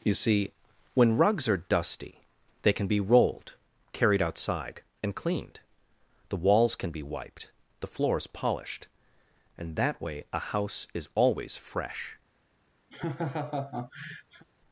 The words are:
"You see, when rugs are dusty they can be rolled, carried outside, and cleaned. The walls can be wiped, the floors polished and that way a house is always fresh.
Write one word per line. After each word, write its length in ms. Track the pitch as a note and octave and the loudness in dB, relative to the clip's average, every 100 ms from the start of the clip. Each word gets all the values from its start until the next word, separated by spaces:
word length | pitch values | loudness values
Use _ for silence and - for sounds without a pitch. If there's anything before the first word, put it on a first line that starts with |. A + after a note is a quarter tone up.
"You 120 | G#2+ | 2
see, 380 | G2+ A2+ G#2 G2 _ _ _ _ | 2 4 2 0 _ _ _ _
when 220 | - A#2 A2+ | 4 6 6
rugs 300 | F3+ G3+ B2 | 4 2 0
are 180 | F#2 | 0
dusty 580 | - F2+ E2 - - - _ _ _ _ | 2 2 2 -4 -10 -14 _ _ _ _
they 100 | G#2 | 0
can 140 | - G2 | 2 0
be 120 | G#2 | 0
rolled, 560 | G2 A#2+ F#2 - - - _ _ _ | 6 6 6 0 -14 -20 _ _ _
carried 280 | - A2 G2 | 0 2 4
outside, 600 | E2+ - - F2 C2 - _ _ | 2 0 -2 -2 -6 -14 _ _
and 120 | G2+ | -6
cleaned. 440 | - E3 E3 A#1 - _ _ _ _ _ _ _ | -4 -4 -6 -8 -18 _ _ _ _ _ _ _
The 80 | F#2 | 0
walls 380 | F#2 G#2 A#2 | 4 6 4
can 140 | - F2+ | 0 -6
be 140 | D#2 | -6
wiped, 480 | C#2+ C#2+ A#1 - - _ _ _ | -8 -8 -10 -14 -18 _ _ _
the 120 | - | -10
floors 320 | - C#3 F2 | -2 0 0
polished 600 | - - B2 D#2 - - - _ _ _ _ _ _ - | -2 -4 -2 -2 -6 -14 -16 _ _ _ _ _ _ -10
and 180 | E2+ | -6
that 260 | D#2+ C3 - | -2 -2 -2
way 220 | E2+ D2 - | -8 -8 -6
a 60 | D#2+ | -6
house 480 | - G#2 G#2 - - | -2 -2 -2 -6 -6
is 120 | E2+ D2+ | -8 -4
always 420 | - B2+ A2 A#1+ | 2 2 0 -6
fresh. 600 | - - - - - - - _ _ _ _ _ _ _ - E3 C3 D3 D#3 C#3 C#3 B2+ A#2+ B2+ - - - _ - - _ _ | -12 -8 -6 -6 -10 -12 -14 _ _ _ _ _ _ _ -8 -6 -4 -4 -4 -4 -6 -6 -8 -10 -14 -14 -16 _ -20 -20 _ _